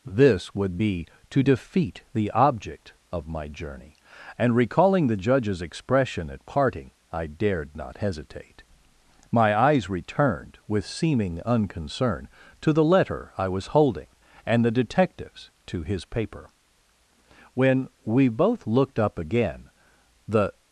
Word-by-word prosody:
This 135 -1 +4
would 100 -3 -3
be 95 -5 -2 0.2
to 140 - +3
defeat 140 - +1
the 105 -2 -1
object 120 -10 +1 0.2
of - - -7
my 80 -2 -8
journey, 70 -3 -14 0.4
and 120 +2 +3
recalling 145 - +4
the 110 - 0
judge's 105 -3 0
expression 90 - -1
at 70 - -16
parting, 65 -1 -1 0.2
I 80 0 -5
dared 80 -1 -3
not - - -12
hesitate. 95 -8 -8 0.7
My 110 -2 +4
eyes 130 -9 +4
returned 90 -5 -2
with 105 -3 -2
seeming 105 - -1
unconcern 100 - -2 0.3
to 160 - +3
the 160 0 +4
letter 180 +1 +2
I 95 0 -2
was 95 0 -5
holding 145 -8 +3 0.4
and 115 +1 +3
the 120 - +3
detective's 130 - -1 0.2
to - - -7
his - - -6
paper. - - -7 1.0
When 130 0 +2 0.2
we 130 +4 +4
both 205 - +1
looked 130 +4 +1
up 105 -2 0
again 80 - -2 0.6
the - - +1
110 Hz, 135 wpm, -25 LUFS, 90-130 Hz, 1.0 s, This